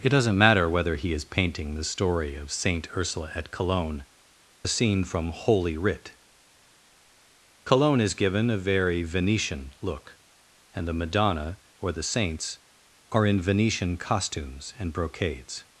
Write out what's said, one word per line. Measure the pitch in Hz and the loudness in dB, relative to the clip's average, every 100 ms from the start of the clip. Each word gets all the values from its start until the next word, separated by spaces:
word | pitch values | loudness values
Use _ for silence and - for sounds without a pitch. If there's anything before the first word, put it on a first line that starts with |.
It | 127 | 4
doesn't | 135 113 98 | 4 4 6
matter | 110 104 85 | 8 8 4
whether | 87 82 | 2 2
he | 78 85 | 0 -2
is | 78 | -2
painting | - - 90 78 76 | -2 0 0 -2 -6
the | 76 | -6
story | 80 - 95 85 73 | -6 -2 0 0 -2
of | 71 71 | -8 -8
Saint | - 101 85 - - | -4 -2 -2 -4 -6
Ursula | 87 - 78 | -4 -6 -8
at | 85 - | -8 -10
Cologne | - 90 92 80 76 - _ _ _ _ _ | -4 0 0 -2 -6 -10 _ _ _ _ _
a | - | -6
scene | - 117 98 | 0 0 0
from | 90 90 82 | 0 -2 -4
Holy | 82 - 104 87 78 | -2 2 2 2 0
Writ, | 98 - - - _ _ _ _ _ _ _ _ _ _ _ _ _ _ | -2 -2 -10 -20 _ _ _ _ _ _ _ _ _ _ _ _ _ _
Cologne | - 131 151 135 | 2 4 6 4
is | 107 | 2
given | - 101 98 120 | 2 0 2 0
a | 107 | 0
very | 92 95 90 87 | 0 2 2 0
Venetian | 85 92 92 107 - 71 65 - | -2 0 2 2 0 -6 -10 -8
look, | 98 76 - - _ _ _ _ _ | -8 -8 -12 -20 _ _ _ _ _
and | - 85 | -8 -4
the | |
Madonna | 82 82 101 107 80 76 92 _ _ | -4 0 2 2 0 -6 -10 _ _
or | 92 | -4
the | 82 | -4
Saints | 78 123 92 78 - - _ _ _ _ _ | -4 -2 -2 -4 -10 -12 _ _ _ _ _
are | 113 | 2
in | 104 101 | 4 4
Venetian | 90 98 110 - 92 87 | 2 4 2 2 -2 -4
costumes | - 107 - - 67 69 - - | -2 -2 -2 -6 -8 -12 -14 -8
and | 90 | -6
brocades. | 78 80 - 90 65 - - - _ | -4 -6 -4 -4 -4 -12 -16 -16 _